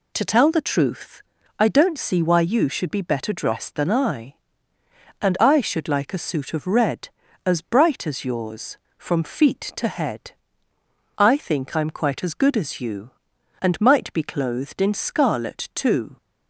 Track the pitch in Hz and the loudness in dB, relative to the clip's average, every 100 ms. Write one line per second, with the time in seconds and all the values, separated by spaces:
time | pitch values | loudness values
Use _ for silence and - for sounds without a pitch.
0 | _ - 185 226 302 320 - - 135 113 | _ -8 2 4 4 2 -2 0 0 -2
1 | - - _ _ _ - 220 269 349 320 | -16 -20 _ _ _ 0 2 4 2 0
2 | - 180 160 170 170 233 143 - 165 202 | -2 0 4 2 2 0 0 -2 -4 -6
3 | 180 139 - 170 131 110 - - 151 240 | -2 -4 -2 -2 -2 -2 -6 -4 0 0
4 | 262 127 117 _ _ _ _ _ _ _ | -2 -4 -12 _ _ _ _ _ _ _
5 | - _ 196 180 247 302 - 165 151 143 | -20 _ -2 4 4 4 0 -4 -2 -2
6 | 139 175 - 156 131 156 180 220 202 117 | -2 -8 -4 -6 -4 -6 0 0 0 -2
7 | - _ _ _ - 175 _ 247 330 - | -10 _ _ _ -2 -2 _ 2 4 0
8 | 160 135 127 117 110 110 - - _ _ | -6 -6 -4 -4 -6 -10 -14 -18 _ _
9 | - 165 160 - 294 - - - 220 170 | -2 -2 -2 2 2 2 -10 -6 -6 -2
10 | 147 107 - _ _ _ _ _ _ _ | -6 -6 -14 _ _ _ _ _ _ _
11 | _ - 208 285 - 143 135 160 151 - | _ 2 4 4 0 -4 -2 -2 -4 -2
12 | 147 135 175 - 269 247 156 - 120 101 | -2 -2 -6 0 0 2 -4 -6 -6 -6
13 | 117 _ _ _ _ _ 185 175 220 285 | -10 _ _ _ _ _ -2 4 4 4
14 | - - 147 156 127 120 139 - 196 208 | 2 -6 -4 -4 -2 -2 -6 -2 -2 -2
15 | - - 254 127 113 - - - 262 156 | -6 0 0 0 -4 -8 -12 -4 0 0
16 | 110 - _ _ | -2 -14 _ _